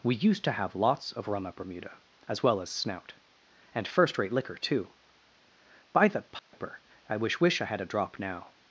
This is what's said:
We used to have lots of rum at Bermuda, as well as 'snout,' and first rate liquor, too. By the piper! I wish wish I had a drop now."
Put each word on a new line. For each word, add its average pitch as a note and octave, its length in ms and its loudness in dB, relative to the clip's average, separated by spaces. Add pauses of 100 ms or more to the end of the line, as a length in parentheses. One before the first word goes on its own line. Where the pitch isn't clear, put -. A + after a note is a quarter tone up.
We B2 120 2
used F#3 300 2
to D3+ 80 2
have G2 220 -4
lots A2+ 360 2
of A2+ 160 -8
rum G2+ 180 -2
at F2 100 -10
Bermuda, F2+ 420 -12 (300)
as A2 140 -4
well A2+ 180 4
as F2+ 120 -8
'snout,' - 420 -8 (580)
and A2 160 -4
first - 300 2
rate G#2 160 -2
liquor, B2+ 220 -2
too. - 380 -2 (1000)
By G3+ 140 8
the C#3 160 0
piper! - 580 -14 (260)
I G#2+ 100 -2
wish A2 220 0
wish E3+ 220 4
I A2+ 40 -2
had G2+ 160 -4
a F#2+ 40 -4
drop F#2+ 320 -2
now." F#2+ 320 -8 (200)